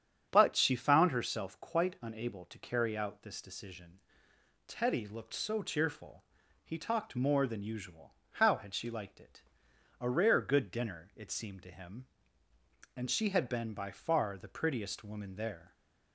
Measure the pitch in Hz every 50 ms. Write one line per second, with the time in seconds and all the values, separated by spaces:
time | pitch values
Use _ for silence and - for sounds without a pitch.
0 | _ _ _ _ _ _ - 202 214 - - - - - 131 117 - - 143 151
1 | 175 175 135 120 110 - - 117 98 95 - _ - - - 165 175 185 175 -
2 | - 113 110 107 117 120 98 95 87 _ - - - - 123 123 117 113 107 107
3 | 107 101 98 - - 107 - - - - - - - 98 90 87 87 85 87 -
4 | _ _ _ _ _ _ _ _ _ _ _ _ _ - - - 233 254 196 123
5 | 107 101 104 113 107 - - - - - 220 220 - - - 151 156 151 - -
6 | - 73 58 - _ _ _ _ _ _ _ _ _ - 160 160 - - 233 220
7 | - - - 123 131 143 147 139 139 123 113 104 101 107 110 107 95 92 82 82
8 | 73 - _ _ _ _ - - 220 220 151 107 104 101 - - - 120 113 113
9 | 101 - _ - - - _ - _ _ _ _ _ _ _ _ _ _ _ _
10 | 123 123 123 151 190 226 208 139 107 92 135 143 120 92 - 117 120 107 90 82
11 | 82 - _ - 104 - - - 113 104 95 92 90 98 92 95 92 87 95 123
12 | 131 _ _ _ _ _ _ _ _ _ _ _ _ _ _ _ - _ _ 127
13 | 123 117 - - 220 208 180 185 139 120 123 117 117 113 104 101 98 98 - -
14 | - - 165 147 117 101 98 95 - 104 _ - - 160 143 117 101 - - -
15 | - 104 107 104 104 98 95 98 110 113 92 82 85 - _ _ _ _ _ _
16 | _ _